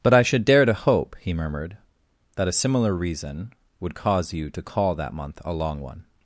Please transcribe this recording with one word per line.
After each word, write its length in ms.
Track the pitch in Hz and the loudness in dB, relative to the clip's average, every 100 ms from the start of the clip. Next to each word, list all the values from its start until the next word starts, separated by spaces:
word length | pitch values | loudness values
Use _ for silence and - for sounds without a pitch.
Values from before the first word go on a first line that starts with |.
"But 120 | 123 | 6
I 80 | 123 | 6
should 220 | 120 127 | 4 2
dare 200 | 107 139 | 6 6
to 80 | 123 | 6
hope," 420 | 104 - 104 - - | 2 2 2 0 -8
he 120 | - | -6
murmured, 440 | 82 78 73 82 104 _ _ _ _ _ | -4 -4 -6 -10 -14 _ _ _ _ _
"that 120 | - 90 | -4 -2
a 40 | |
similar 440 | - 131 131 110 | 0 0 2 0
reason 580 | 90 87 78 78 73 113 _ _ _ | 0 -4 -6 -10 -12 -12 _ _ _
would 140 | 90 | -10
cause 400 | - 110 95 85 | -4 0 0 0
you 160 | 82 76 | -6 -6
to 120 | - | -10
call 340 | - - 98 | -6 -2 -2
that 180 | 78 71 | -2 -6
month 280 | 78 71 - | -8 -12 -10
a 80 | 87 | -8
long 260 | 82 80 73 | -4 -4 -6
one." 260 | 65 85 - _ | -12 -16 -20 _